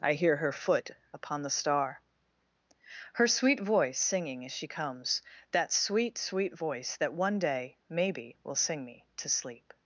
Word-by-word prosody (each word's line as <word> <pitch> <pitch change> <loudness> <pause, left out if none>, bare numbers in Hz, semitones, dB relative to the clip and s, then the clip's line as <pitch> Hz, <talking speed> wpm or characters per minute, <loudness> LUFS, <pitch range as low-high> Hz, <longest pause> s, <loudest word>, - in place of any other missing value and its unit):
I 150 - +5
hear 160 0 +4
her 150 -2 0
foot - - 0 0.2
upon 145 -1 -6
the 140 - -5
star, 140 -1 +1 1.1
her 235 -1 +5
sweet 260 +4 +5
voice 195 -11 +2
singing 135 -3 0
as 130 - -11
she 155 - -6
comes 135 -5 -2 0.3
that - - +2
sweet 225 +3 +2
sweet 190 -3 -2
voice 145 -7 -4
that - - -1
one 195 +5 0
day, 135 -5 -2
maybe, 170 -8 -2
will 140 - -8
sing 150 0 +2
me 120 -1 -17
to - - -6
sleep. - - -1
155 Hz, 165 wpm, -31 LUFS, 135-190 Hz, 1.1 s, I